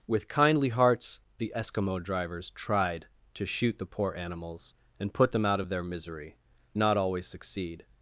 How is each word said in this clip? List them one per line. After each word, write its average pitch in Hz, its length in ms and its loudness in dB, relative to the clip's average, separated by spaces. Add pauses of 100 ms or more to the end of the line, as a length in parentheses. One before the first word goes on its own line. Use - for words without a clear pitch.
With 110 200 2
kindly 147 420 4
hearts 120 500 4 (180)
the 113 180 -4
Eskimo 98 460 -2
drivers 87 500 -4
tried 92 540 0 (300)
to 101 100 -2
shoot 117 320 0
the 95 80 -6
poor 95 300 -2
animals, 85 580 -10 (260)
and 104 140 -4
put 127 180 4
them 107 140 0
out 101 160 2
of 90 100 -6
their 90 140 -2
misery, 80 520 -10 (420)
not 107 200 4
always 92 280 0
succeed. 85 580 -10 (180)